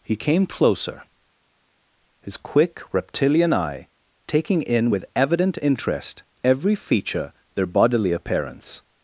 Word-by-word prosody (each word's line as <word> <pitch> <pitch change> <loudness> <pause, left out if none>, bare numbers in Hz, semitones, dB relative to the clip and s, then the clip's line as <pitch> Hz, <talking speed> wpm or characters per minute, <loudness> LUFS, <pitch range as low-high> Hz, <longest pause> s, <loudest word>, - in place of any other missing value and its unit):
He 110 - -2
came 155 - +2
closer, - - 0 1.2
his - - -2
quick 160 +4 +1
reptilian 155 +4 +2
eye 75 -7 -3 0.4
taking 160 +3 +1
in 120 -3 +1
with 100 -4 0
evident 170 +7 +2
interest 140 -4 -1 0.2
every 135 +12 +3
feature 105 - -2 0.2
their 95 -1 0
bodily 110 +1 +3
appearance. 85 - -4
135 Hz, 115 wpm, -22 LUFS, 110-165 Hz, 1.2 s, every